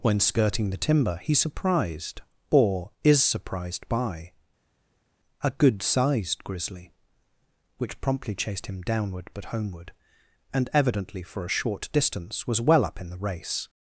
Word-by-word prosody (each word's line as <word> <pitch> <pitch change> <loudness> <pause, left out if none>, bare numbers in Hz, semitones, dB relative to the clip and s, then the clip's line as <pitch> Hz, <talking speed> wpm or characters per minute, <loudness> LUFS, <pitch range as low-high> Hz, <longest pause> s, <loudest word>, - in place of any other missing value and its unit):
When 105 -4 +2
skirting 105 -1 +3
the 95 - -5
timber 145 - +2
he 150 - -1
surprised, 160 - 0 0.3
or 95 -1 +4
is 150 -2 +8
surprised 90 -2 -1
by, 90 -9 -3 1.1
a - - +1
good 125 -9 +5
sized 125 -7 +2
grizzly, 90 -1 -7 0.9
which - - -6
promptly 135 -5 -2
chased 100 0 -4
him 95 -2 -8
downward 100 -4 -3
but 100 - -11
homeward, 95 -6 -7 0.6
and 130 -2 0
evidently 105 -10 +1
for 90 +1 -8
a - - -8
short 105 -5 -1
distance 140 - 0
was 115 -1 +2
well 155 +4 +6
up - - -7
in 90 -1 -10
the 90 - -10
race. 95 -3 -4
100 Hz, 140 wpm, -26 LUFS, 90-125 Hz, 1.1 s, is